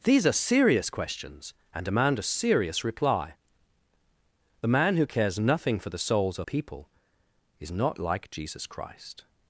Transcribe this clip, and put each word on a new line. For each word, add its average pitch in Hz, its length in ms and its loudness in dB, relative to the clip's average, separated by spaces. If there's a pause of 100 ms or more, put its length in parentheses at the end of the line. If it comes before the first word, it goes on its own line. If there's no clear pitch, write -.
These 240 220 6
are 143 60 6
serious 220 580 4
questions, - 640 -8 (220)
and 85 100 -6
demand 120 320 2
a 95 60 -6
serious 131 600 0
reply. 107 520 -2 (1300)
The 113 60 -2
man 156 300 4
who 160 80 4
cares 104 320 0
nothing 117 420 0
for - 120 -8
the 87 80 -10
souls 98 400 0
of 92 80 -6
people 92 480 -6 (720)
is - 100 -12
not 107 280 0
like 90 320 -2
Jesus - 360 -10
Christ. - 600 -14 (240)